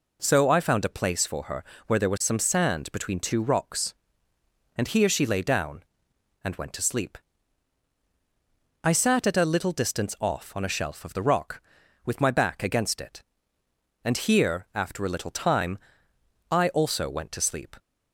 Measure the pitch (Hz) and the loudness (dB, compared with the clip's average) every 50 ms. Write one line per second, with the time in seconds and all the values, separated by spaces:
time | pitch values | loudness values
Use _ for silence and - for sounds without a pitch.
0 | _ _ _ _ - - 151 139 143 131 147 175 160 - 131 104 92 95 _ - | _ _ _ _ 0 2 4 4 6 6 4 2 4 2 0 2 0 -2 _ -2
1 | - 95 87 - - - - 73 69 - 67 65 - - - - - - 110 107 | -2 -2 0 0 -2 -2 -2 -8 -6 -6 -8 -8 -8 -14 -20 -20 -2 0 2 2
2 | 104 95 98 - - - 90 87 - - - 180 175 139 87 80 69 - - - | 2 2 0 0 0 -2 0 0 0 2 2 2 2 2 0 -2 -6 -8 -8 -6
3 | - - 95 87 - - 120 113 110 127 131 98 - _ - - - - - _ | -4 -4 -4 -4 -2 0 0 0 2 2 0 0 0 _ -6 -6 -6 -6 -8 _
4 | _ _ _ _ _ _ _ _ _ _ _ _ _ _ _ - 123 - - 220 | _ _ _ _ _ _ _ _ _ _ _ _ _ _ _ -4 -4 0 4 4
5 | 208 196 - - 147 113 104 95 92 - 131 104 80 73 73 - _ _ _ _ | 4 4 4 2 2 2 0 0 0 0 0 0 0 -4 -10 -16 _ _ _ _
6 | _ _ _ _ _ _ _ _ - 98 90 - 73 - - - - - - 120 | _ _ _ _ _ _ _ _ -8 -8 -6 -6 -8 -8 -6 -4 -4 -2 -2 -2
7 | 87 - - - _ _ _ _ _ _ _ _ _ _ _ _ _ _ _ _ | -4 -6 -12 -20 _ _ _ _ _ _ _ _ _ _ _ _ _ _ _ _
8 | _ _ _ _ _ _ _ _ _ _ _ _ _ _ _ _ - 160 165 - | _ _ _ _ _ _ _ _ _ _ _ _ _ _ _ _ 0 0 2 4
9 | - 254 254 254 - 208 175 190 170 160 160 170 - 185 170 - 120 - - - | 4 2 2 4 2 2 4 4 4 4 2 2 0 0 -2 0 -2 -2 0 -2
10 | 104 101 - _ 110 98 78 67 - - - 98 98 92 - - - 73 - - | -4 -4 -4 _ -2 -2 -2 -4 -10 -12 -8 -6 -4 -4 -2 -4 -4 -6 -6 -10
11 | - 92 - 95 98 139 135 90 - _ - - _ _ _ _ _ _ _ _ | -14 -6 -6 0 2 2 2 2 0 _ -16 -16 _ _ _ _ _ _ _ _
12 | _ - 120 - 139 135 123 - 123 87 - - - 98 - 120 107 - - - | _ -4 0 2 2 2 4 2 2 2 0 -4 -4 0 0 0 0 0 -4 -6
13 | 64 - - - _ _ _ _ _ _ _ _ _ _ _ _ _ _ _ _ | -8 -14 -14 -20 _ _ _ _ _ _ _ _ _ _ _ _ _ _ _ _
14 | _ 117 123 - - - 220 208 139 90 82 90 - _ _ 107 95 - - - | _ -2 -2 0 2 4 4 4 4 2 0 -4 -8 _ _ -4 -4 -4 -4 -4
15 | 101 92 90 82 - 85 _ - - 175 151 110 90 87 98 - _ _ _ _ | -4 -2 -2 -4 -6 -8 _ -2 0 2 2 2 0 -2 -4 -8 _ _ _ _
16 | _ _ _ _ _ _ _ _ _ _ 160 175 180 175 - 151 156 147 - - | _ _ _ _ _ _ _ _ _ _ 0 2 2 2 2 0 0 0 -2 -4
17 | 87 67 67 78 80 - - - - - - 78 - - - - _ _ _ _ | -4 -4 -4 -6 -8 -8 -6 -4 -4 -4 -4 -6 -12 -12 -20 -20 _ _ _ _
18 | _ _ | _ _